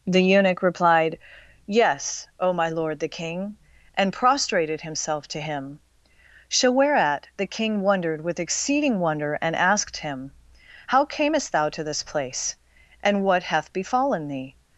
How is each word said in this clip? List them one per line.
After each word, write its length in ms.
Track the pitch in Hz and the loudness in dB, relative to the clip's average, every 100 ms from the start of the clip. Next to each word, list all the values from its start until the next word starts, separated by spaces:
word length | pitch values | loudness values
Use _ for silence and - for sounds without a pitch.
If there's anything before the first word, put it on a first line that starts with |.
| - | 2
The 160 | 185 | 4
Eunuch 400 | 185 196 190 180 | 6 6 4 2
replied, 560 | 190 170 175 165 160 - - - - - - | 0 4 4 6 2 -4 -18 -20 -20 -20 0
"Yes, 600 | 214 208 143 - - - - | 2 4 2 -6 -8 -14 -2
O 140 | 185 | 0
my 160 | 175 165 | 0 -2
lord 300 | 160 160 151 | -2 -4 -4
the 80 | 160 | -8
king," 500 | - 165 175 202 214 _ - _ | -8 -8 -6 -8 -12 _ -20 _
and 160 | - 196 | -2 -2
prostrated 680 | - 254 277 - 196 156 156 | 2 2 2 0 0 0 -4
himself 460 | 165 156 - 151 - | -8 -8 -4 -6 -6
to 120 | 160 | -10
him; 400 | 151 147 135 147 _ _ _ _ _ - _ | -6 -8 -8 -16 _ _ _ _ _ -20 _
so 220 | - 254 | 2 4
whereat 560 | 254 277 269 151 143 - - | 4 4 4 2 0 -6 -8
the 80 | |
king 360 | 196 - 220 214 | -8 -4 -2 0
wondered 400 | 190 196 170 156 | 2 2 0 -4
with 160 | 165 170 | -4 -4
exceeding 600 | 165 - - 285 294 208 | -4 -4 0 0 2 0
wonder 380 | 170 151 147 147 | 0 0 -2 -2
and 120 | 165 | -2
asked 420 | 165 180 202 - - | 2 2 2 -2 -8
him, 340 | 151 135 135 - - - - - - | -10 -10 -12 -18 -20 -20 -20 -20 0
"How 180 | 262 | 2
camest 460 | 285 - 294 311 - | 2 0 0 0 0
thou 180 | 165 151 | -2 -2
to 120 | - | -4
this 180 | 151 147 | -6 -6
place 520 | - 151 127 - - - _ _ _ _ | -6 -6 -6 -6 -8 -10 _ _ _ _
and 220 | 208 202 | 0 2
what 180 | 196 180 | 2 2
hath 300 | 180 160 - | 2 -2 -2
befallen 560 | 185 190 254 277 190 147 | -8 -2 0 0 -2 -4
thee? 260 | 139 131 _ _ | -8 -10 _ _